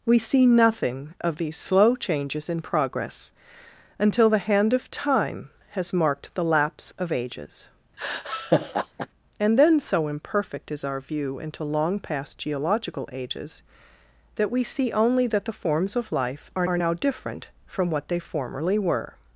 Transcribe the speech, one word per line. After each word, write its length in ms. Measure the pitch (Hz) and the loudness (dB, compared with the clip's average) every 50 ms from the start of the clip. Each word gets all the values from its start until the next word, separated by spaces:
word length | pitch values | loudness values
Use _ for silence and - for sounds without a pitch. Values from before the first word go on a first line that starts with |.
| _ | _
We 140 | 233 240 | 4 4
see 300 | 233 - - - 262 254 | 4 4 4 4 6 6
nothing 640 | 247 240 233 226 226 226 - - 123 127 135 143 151 165 _ | 8 8 8 6 6 4 2 -2 -2 -2 -4 -10 -12 -12 _
of 140 | - 170 151 | -4 -4 -2
these 220 | 156 170 151 160 | -2 -4 -4 -4
slow 380 | - - - 190 190 208 233 254 | -6 -2 2 6 6 6 6 4
changes 540 | - - - 160 143 143 139 - 151 - - | 0 -2 -2 -2 -2 -2 -4 -6 -6 -4 -4
in 140 | 170 165 - | -4 -4 -4
progress 680 | - - 156 139 131 - 131 107 120 - - - - _ _ _ - - - - - - - - _ _ - | 0 0 0 0 0 -2 -4 -4 -4 -6 -12 -14 -14 _ _ _ -20 -20 -20 -20 -20 -20 -20 -20 _ _ 0
until 320 | 208 214 208 240 226 220 | 0 2 4 4 4 4
the 80 | 214 202 | 4 2
hand 340 | - - 208 202 208 220 240 | 2 2 2 2 4 2 2
of 160 | 247 - - | 0 -2 -6
time 640 | - - - 285 277 220 156 135 - 101 131 139 _ _ _ _ | -10 -6 0 0 2 2 2 0 -4 -8 -12 -14 _ _ _ _
has 220 | - 196 175 - - | -6 -4 -4 0 0
marked 400 | 180 165 151 139 - - - _ | 2 2 2 0 -2 -8 -8 _
the 100 | - 170 | -4 0
lapse 480 | 165 160 151 147 151 _ - - - - | 2 2 2 2 0 _ -10 -16 -14 -8
of 140 | - 185 165 | -8 -4 -2
ages, 580 | 160 127 120 127 - - 73 - - - - - _ _ _ _ _ - - - - - - - - - - - - - - - - 196 - _ _ - - _ _ _ _ _ _ | -2 -4 -4 -6 -8 -12 -14 -14 -14 -18 -20 -20 _ _ _ _ _ -10 -8 -8 -8 -8 -8 -8 -10 -10 0 0 0 0 0 -2 -6 -6 -6 _ _ -12 -12 _ _ _ _ _ _
and 220 | _ 208 214 226 233 | _ 0 2 6 6
then 220 | 285 339 320 294 | 6 6 6 2
so 260 | - - - 170 156 | 2 0 -2 0 0
imperfect 640 | 147 147 147 - - - 202 202 - - 135 _ - | -2 -4 -6 -8 -2 -2 -2 -2 -2 -10 -12 _ -8
is 140 | 151 143 - | -8 -6 -4
our 160 | 139 139 135 | -4 -4 -6
view 400 | 135 - 156 151 143 135 139 - | -6 -6 -4 -4 -2 -4 -4 -6
into 240 | - 156 - - 160 | -8 -8 -6 -6 -4
long 340 | 147 151 151 151 170 196 202 | -2 0 0 0 0 -2 -4
past 400 | - - 156 139 143 - - - | -4 -4 -6 -6 -6 -8 -12 -8
geological 680 | - 151 147 139 143 165 202 233 - - - 143 123 - | -6 -4 -4 -2 0 0 0 -2 -2 -6 -8 -8 -8 -8
ages 520 | - 135 127 127 - - 80 156 - - _ _ _ - - - - _ _ _ _ _ _ _ _ | -8 -8 -8 -8 -8 -10 -8 -10 -12 -14 _ _ _ -20 -20 -20 -20 _ _ _ _ _ _ _ _
that 140 | - 214 - | -2 -2 0
we 120 | 233 254 | 2 0
see 300 | 240 - - - 262 233 | 0 0 -2 -2 -2 0
only 340 | - 214 220 240 254 254 254 | 2 2 2 4 4 2 2
that 180 | 233 220 202 196 | 2 0 -2 -2
the 80 | - | -4
forms 440 | 208 - - 175 151 156 185 196 - | -10 -4 -2 0 2 2 0 0 -2
of 160 | 247 226 - | -4 -4 -2
life 380 | - 139 127 123 139 - - - _ | -2 -2 -2 -2 -4 -8 -14 -8 _
are 140 | 185 180 | -2 0
are 140 | 180 175 | 0 0
now 180 | 175 175 170 170 | 0 0 0 0
different 540 | 170 - 277 - - - - - 247 - - _ _ - | 2 0 -2 -2 -2 -8 -8 -8 -8 -12 -16 _ _ -20
from 240 | - - - 180 180 | -10 -2 -2 0 0
what 160 | 160 147 - | 0 -2 -2
they 140 | - 175 175 | -2 -4 -4
formerly 580 | - - - 151 131 127 113 127 156 180 202 214 | -4 -4 -4 -4 -4 -4 -4 -4 -2 0 0 0
were. 380 | 196 175 139 117 - - - _ _ _ _ | 2 0 0 0 -2 -6 -14 _ _ _ _